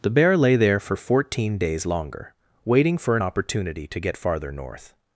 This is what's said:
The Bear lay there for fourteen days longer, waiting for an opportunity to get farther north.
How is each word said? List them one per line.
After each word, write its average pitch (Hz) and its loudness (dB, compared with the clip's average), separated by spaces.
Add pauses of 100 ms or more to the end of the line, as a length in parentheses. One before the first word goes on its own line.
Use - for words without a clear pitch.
The 104 0
Bear 156 4
lay 131 4
there 101 4
for - -4
fourteen 110 -2
days 80 -4
longer, 85 -6 (320)
waiting 147 4
for 117 0
an 107 0
opportunity 90 -4
to - -8
get 90 -4
farther 78 -4
north. 69 -14 (240)